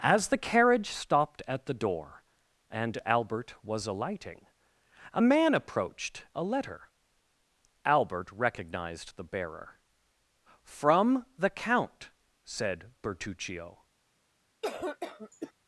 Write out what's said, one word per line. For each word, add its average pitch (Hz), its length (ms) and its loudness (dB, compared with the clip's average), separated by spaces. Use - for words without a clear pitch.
As 190 260 4
the 269 80 2
carriage 240 520 4
stopped - 580 0
at 131 200 -6
the 139 80 -2
door, 87 480 -4
and 113 340 -4
Albert 117 580 -2
was 104 220 -6
alighting, 110 600 -8
a - 80 2
man 285 320 6
approached - 800 -4
a 156 80 -4
letter. 196 480 -6
Albert 107 460 2
recognized 90 880 -4
the 87 120 -12
bearer. 85 460 -8
"From 208 640 4
the 190 120 2
count," - 600 -4
said 95 500 -6
Bertuccio. 92 800 -8